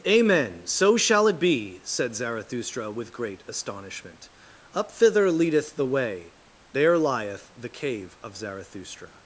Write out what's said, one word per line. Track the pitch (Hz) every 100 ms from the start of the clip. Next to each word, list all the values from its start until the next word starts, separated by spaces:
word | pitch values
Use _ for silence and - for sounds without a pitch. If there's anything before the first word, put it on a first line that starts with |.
| 190
"Amen! | 214 220 175 113 87
So | - - 196 233
shall | - 214 214
it | 165
be!" | 175 135 101 90
said | - - 127
Zarathustra, | 107 120 113 101 120 110 127 107
with | 107 110
great | - 113 95 -
astonishment; | 107 - 101 98 - 87 - - - - - -
"up | 175 208
thither | - 226 202 196
leadeth | 165 170 151 143
the | -
way, | 131 139 120 92 85 - - - _
there | 131 156 170
lieth | 151 123 104 98 -
the | - 117
cave | - 143 110 90 -
of | 113
Zarathustra. | 98 104 98 92 98 90 - 87 -